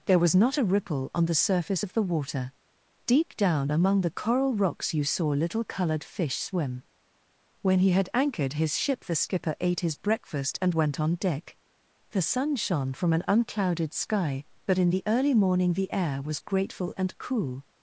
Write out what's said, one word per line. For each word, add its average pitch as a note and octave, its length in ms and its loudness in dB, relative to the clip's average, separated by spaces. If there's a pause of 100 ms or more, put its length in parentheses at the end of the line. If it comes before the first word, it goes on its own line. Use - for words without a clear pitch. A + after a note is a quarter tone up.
There F#3 140 4
was E3 140 4
not A3 240 4
a C4+ 80 2
ripple F3 500 0
on E3+ 120 2
the E3 100 0
surface F3+ 480 0
of F#3 140 -8
the A3 80 0
water. C#3+ 500 -2 (540)
Deep C#4 280 0
down D3+ 360 0
among F#3 320 2
the E3+ 100 -2
coral C4 400 0
rocks G3 400 -2
you D3+ 100 0
saw D3+ 260 -2
little E3 360 0
coloured D#3+ 380 -2
fish - 340 -4
swim. B2+ 460 -4 (800)
When F#3+ 160 4
he F#3 120 4
had F#3 220 2
anchored A#3 400 0
his D#3 240 -2
ship - 280 -4
the E3+ 100 -2
skipper - 440 -2
ate F3+ 220 0
his D#3+ 160 -2
breakfast E3 640 -4
and F#3 140 2
went D#3 260 0
on D#3 180 0
deck. E3 400 -4 (540)
The - 120 0
sun C#4+ 340 -2
shone C#3 360 -2
from E3+ 200 0
an D#3+ 160 2
unclouded F#3 680 0
sky, D3+ 520 -2 (200)
but F#3 120 2
in F3+ 120 4
the F#3 160 0
early C4 280 2
morning F3+ 400 2
the F#3+ 180 -2
air D#3 280 -2
was D3+ 200 -6
grateful F#3+ 560 -4
and F#3 220 -2
cool. C#3 460 -4 (180)